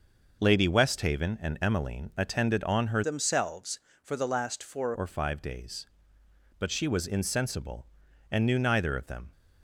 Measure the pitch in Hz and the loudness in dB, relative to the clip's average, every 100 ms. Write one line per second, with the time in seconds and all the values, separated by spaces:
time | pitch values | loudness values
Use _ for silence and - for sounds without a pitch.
0 | _ _ - - 104 104 90 101 131 - | _ _ -20 2 6 6 6 6 4 2
1 | - 71 85 110 80 76 98 104 67 60 | 0 0 0 -2 -4 0 0 0 -2 -6
2 | 120 - 95 - 117 110 - 107 117 110 | -8 -4 -4 0 2 2 2 0 2 0
3 | 107 151 - 151 92 82 - - _ _ | 0 -2 0 0 -2 -6 -10 -12 _ _
4 | - 135 127 127 120 - - 139 127 113 | -8 -4 0 0 -2 -6 -10 -4 -4 -2
5 | 92 - 73 73 73 62 60 - - _ | -4 -2 -4 -4 -8 -10 -10 -12 -14 _
6 | _ - - - _ - 95 - 156 98 | _ -20 -20 -20 _ -8 -6 -2 0 0
7 | 85 98 95 123 127 90 64 58 - - | 0 -2 0 -2 -2 -4 -8 -12 -14 -20
8 | - - - 110 117 127 123 117 82 67 | -20 -20 -4 2 4 4 4 2 2 -2
9 | - 60 64 - _ _ | -6 -12 -12 -20 _ _